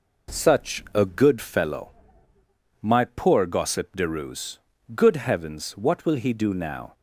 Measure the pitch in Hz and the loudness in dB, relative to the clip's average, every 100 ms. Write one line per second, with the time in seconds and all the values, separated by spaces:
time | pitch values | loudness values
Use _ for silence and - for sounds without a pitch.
0 | _ _ - - 165 135 - - - 104 | _ _ -12 0 2 2 -2 -12 -4 0
1 | 95 87 143 120 - 101 80 71 - _ | 0 4 4 4 -4 -2 -2 -6 -12 _
2 | _ _ _ _ _ _ _ _ 107 120 | _ _ _ _ _ _ _ _ 2 2
3 | 120 - 190 131 90 90 80 - 87 - | 2 0 2 4 2 -2 -2 -4 -6 -4
4 | 87 80 67 - - - _ _ - 113 | -4 -4 -8 -10 -12 -14 _ _ -16 4
5 | 226 156 127 95 80 76 - - 117 175 | 4 4 -2 -2 -4 -10 -12 -4 -2 0
6 | 170 143 120 110 107 92 80 67 60 _ | -2 -2 -2 -2 -2 -2 -6 -8 -14 _